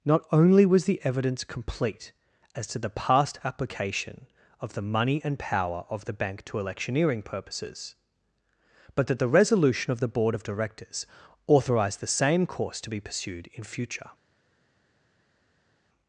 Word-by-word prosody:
Not 155 +2 +3
only 180 +5 +8
was 185 -2 +5
the 195 -2 +1
evidence 130 -2 -1
complete 120 -2 -6 0.4
as - - -6
to - - -6
the - - -5
past - - +2
application 100 -1 -5 0.3
of - - -9
the - - -6
money 110 +8 0
and 145 -1 -3
power 90 -6 -3
of 110 -1 -7
the 120 - -6
bank 100 0 -6
to 110 - -6
electioneering 120 - -1
purposes, 100 -1 -9 1.0
but 140 -3 +1
that 140 - -1
the 130 - +2
resolution 155 - +5
of 125 - -3
the 130 - 0
board 115 0 0
of 110 - -8
directors 110 0 -6 0.4
authorized 120 -8 +4
the - - -9
same 165 +6 +3
course - - -6
to - - -10
be 110 -2 -5
pursued 90 -3 -8
in 115 - -13
future. 120 +3 -8
120 Hz, 150 wpm, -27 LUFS, 105-145 Hz, 1.0 s, only